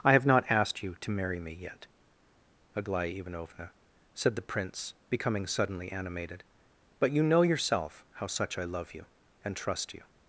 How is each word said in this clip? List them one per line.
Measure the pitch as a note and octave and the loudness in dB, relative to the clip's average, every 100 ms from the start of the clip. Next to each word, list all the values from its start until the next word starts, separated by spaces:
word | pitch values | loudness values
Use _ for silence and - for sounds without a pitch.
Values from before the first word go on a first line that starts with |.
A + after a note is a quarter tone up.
"I | C#3 | 8
have | C3+ | 8
not | C3+ B2+ - | 8 4 6
asked | A2 G#2 - | 2 2 -2
you | F#2+ F2+ | -8 -6
to | - | -4
marry | G2+ F#2 F2 | -2 -2 -4
me | E2 | -6
yet, | E2+ F2 - - _ _ _ _ _ _ _ _ | -10 -12 -14 -20 _ _ _ _ _ _ _ _
Aglaya | G#2+ G2+ F#2 F2 | -8 -2 -2 -2
Ivanovna," | F#2+ F2+ F2 E2 - F2 _ _ _ _ | -6 -8 -8 -10 -12 -16 _ _ _ _
said | - - A2 | 0 0 0
the | |
prince, | - - F#2+ - - - _ | -6 -6 -6 -8 -12 -16 _
becoming | A#2+ B2+ G#2+ F#2 | -2 0 -2 -2
suddenly | - G2 F#2 F#2 | 0 -2 -2 -6
animated; | F#2+ F#2 F2 E2+ F2+ - _ _ _ _ _ | -6 -6 -6 -8 -12 -18 _ _ _ _ _
"but | C3 | 2
you | D3 | 4
know | D#3 E3 | 4 6
yourself | F3 D#3 - G2+ D#2 - _ | 6 2 2 0 -2 -12 _
how | - G#2+ | -10 -6
such | - G2+ - | -2 -4 -2
I | |
love | F2 F2 E2+ | -4 -6 -8
you | D#2 - _ _ _ | -14 -16 _ _ _
and | G2+ F#2+ | -8 -4
trust | - F#2 - | -4 -4 -6
you." | E2+ - _ | -12 -20 _